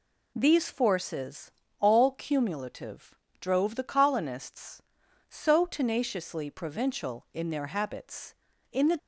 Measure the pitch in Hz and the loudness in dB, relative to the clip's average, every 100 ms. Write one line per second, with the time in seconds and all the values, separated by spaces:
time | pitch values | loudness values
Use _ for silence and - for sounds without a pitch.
0 | _ _ _ - 277 330 - - 240 185 | _ _ _ 2 4 4 2 0 2 2
1 | - 147 131 143 - _ _ _ 202 226 | -2 -6 -8 -12 -20 _ _ _ 4 6
2 | 262 262 - 277 226 151 127 - 117 123 | 4 0 0 0 2 -2 -8 -8 -10 -10
3 | - _ _ _ 180 185 202 226 254 277 | -18 _ _ _ 0 2 2 -2 -2 4
4 | 285 262 151 127 - - - - _ _ | 4 2 -2 -6 -10 -16 -18 -20 _ _
5 | _ _ _ - - 311 349 - 247 226 | _ _ _ -4 2 4 2 0 0 0
6 | 240 185 - 165 147 - 160 160 269 - | -2 -6 -6 -6 -8 -6 -8 -2 -2 -2
7 | 139 120 _ 160 165 151 143 190 208 101 | -6 -8 _ -6 -4 -4 -4 -4 -4 -6
8 | - - - _ _ _ _ 254 294 330 | -12 -16 -16 _ _ _ _ 0 2 2